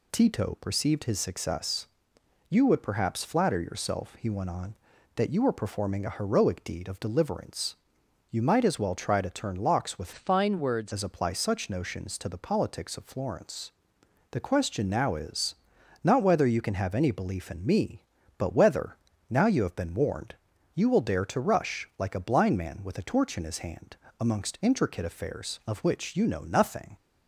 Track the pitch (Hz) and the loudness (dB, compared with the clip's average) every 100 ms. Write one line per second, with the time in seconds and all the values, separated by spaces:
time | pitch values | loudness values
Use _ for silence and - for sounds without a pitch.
0 | _ - 233 - 90 - - - 147 151 | _ 2 2 4 -4 -4 -4 -2 0 0
1 | - 101 - - - 80 - - - _ | -2 -2 -4 -4 -4 -4 -4 -6 -8 _
2 | _ _ _ _ _ 202 269 160 - 104 | _ _ _ _ _ 4 4 4 2 0
3 | 92 - - 160 185 90 - - - 90 | 0 -2 -2 0 2 0 -2 -6 -4 -4
4 | - - 113 101 92 87 92 110 _ _ | -6 -6 -4 -2 -4 -6 -8 -12 _ _
5 | _ - 117 170 262 - 104 - 101 98 | _ -2 0 2 0 0 -6 -2 -2 -2
6 | 92 - 101 139 185 87 - 85 90 98 | -4 -6 2 4 4 0 -8 -8 -8 -6
7 | 113 123 156 - - - - - _ _ | -2 0 0 -4 -8 -8 -8 -8 _ _
8 | _ _ _ 113 127 233 233 139 98 90 | _ _ _ 0 4 4 4 2 -2 -2
9 | - 101 92 - 104 92 123 151 - - | 2 2 0 -6 -6 -2 2 2 0 -10
10 | 92 - - 185 202 190 139 117 107 104 | -12 -8 0 2 2 0 0 -2 -4 -6
11 | 98 - 90 98 - 226 - 92 90 92 | -6 -2 -2 0 -2 -2 -4 -6 -6 -8
12 | 87 - 104 90 - 208 127 - - - | -10 -8 -8 -8 -2 -2 0 -4 -10 -12
13 | - 127 135 87 - - - _ _ _ | -10 -8 -6 -8 -10 -14 -14 _ _ _
14 | _ _ _ 120 - 285 - - 98 107 | _ _ _ -8 2 2 2 0 0 2
15 | 135 78 78 - - - _ _ _ - | 2 0 -4 -4 -6 -6 _ _ _ 0
16 | 165 254 196 170 131 113 110 95 95 104 | 4 6 6 6 6 4 0 -2 0 2
17 | 151 98 92 95 - 82 104 202 - - | 2 0 -4 -4 -6 -6 2 2 2 -6
18 | _ _ _ _ 98 113 202 127 - - | _ _ _ _ 0 6 6 4 -6 -12
19 | _ _ _ 123 214 165 92 - 85 90 | _ _ _ 2 4 4 2 -2 -4 0
20 | 135 87 - - _ _ _ - 240 240 | 0 -2 -10 -18 _ _ _ 0 4 4
21 | 110 92 98 131 147 185 - - - - | 4 0 0 -2 2 2 0 -10 -12 -4
22 | 95 95 90 127 214 110 82 69 95 - | -4 -2 2 4 4 2 -2 -8 -8 -8
23 | - 254 277 - 80 - 87 82 - - | -2 0 0 -2 -6 -6 -8 -10 -16 -20
24 | - _ 117 107 - - 220 262 160 - | -20 _ -2 0 -4 0 2 2 2 0
25 | 85 - 87 87 - - - 107 180 - | -6 -6 -8 -8 -10 -8 -6 0 0 -2
26 | - 170 214 85 80 117 214 - - - | -4 0 0 0 0 2 2 -2 -14 -20
27 | _ _ | _ _